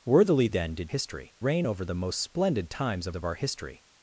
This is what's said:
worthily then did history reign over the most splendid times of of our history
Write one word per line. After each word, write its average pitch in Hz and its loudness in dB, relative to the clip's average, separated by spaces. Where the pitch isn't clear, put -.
worthily 143 6
then 85 -2
did 82 -6
history 78 -8
reign 147 0
over 95 -2
the 87 -4
most 90 -4
splendid 160 -2
times 98 -4
of 87 -8
of 87 -8
our 85 -2
history - -8